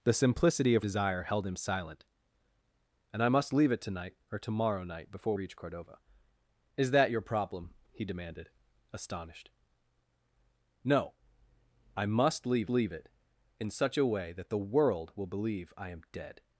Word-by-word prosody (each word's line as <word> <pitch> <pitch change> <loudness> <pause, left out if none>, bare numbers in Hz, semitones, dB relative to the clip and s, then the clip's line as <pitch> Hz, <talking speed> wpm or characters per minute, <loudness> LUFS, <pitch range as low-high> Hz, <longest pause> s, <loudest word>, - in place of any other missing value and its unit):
The 120 - +5
simplicity 135 +2 +5
of 110 -2 +4
desire 100 -3 -1
held 105 +1 -2
him 90 -1 -5
silent. 90 -6 -5 1.1
"And 110 +1 -3
I 120 - +6
must 140 +2 +3
leave 145 -1 +5
it 115 - 0
tonight, 95 -3 -8 0.2
or 105 - -4
tomorrow 110 -3 -1
night, 80 -3 -11
before 105 +2 -2
reach 95 -3 -7
Cordova." 85 0 -12 0.8
"Is 135 -2 +2
that, 135 -3 +7
your 115 -1 0
problem?" 95 -4 -4 0.2
he 110 - -6
demanded, 90 -4 -9 0.5
astonished. 85 0 -10 1.3
"No. - - +3 0.8
I 100 +1 -1
must 125 +7 +2
leave 125 -1 +1
leave 120 -7 +1
it 80 - -12 0.5
in 110 - -4
such 130 +7 -1
a 140 -2 +5
way 100 -7 -2
that 90 +1 -12
the 105 -2 -2
world 100 - +2
will 100 -1 -5
believe 100 -3 -5
I 100 -2 -9
am 85 -2 -13
dead. - - -12
105 Hz, 160 wpm, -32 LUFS, 90-120 Hz, 1.3 s, that